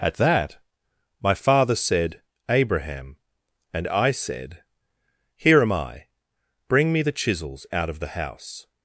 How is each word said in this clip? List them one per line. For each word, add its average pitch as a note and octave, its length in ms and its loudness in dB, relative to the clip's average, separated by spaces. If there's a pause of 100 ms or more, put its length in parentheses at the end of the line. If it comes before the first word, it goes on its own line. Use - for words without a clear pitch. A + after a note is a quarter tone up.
At E2+ 160 -2
that B2 440 0 (640)
my G2 120 2
father C3 400 4
said, E2+ 480 -2 (260)
"Abraham", D#2 720 -2 (560)
and E2+ 140 -4
I A2 240 2
said, C2 520 -10 (720)
"Here D#3 240 6
am A2+ 120 4
I, C#2 340 -6 (640)
bring D3+ 240 2
me D#3+ 100 2
the D3 160 -2
chisels D#2+ 560 -4
out E2+ 160 -2
of D#2 120 -8
the E2 120 -8
house." - 540 -10 (180)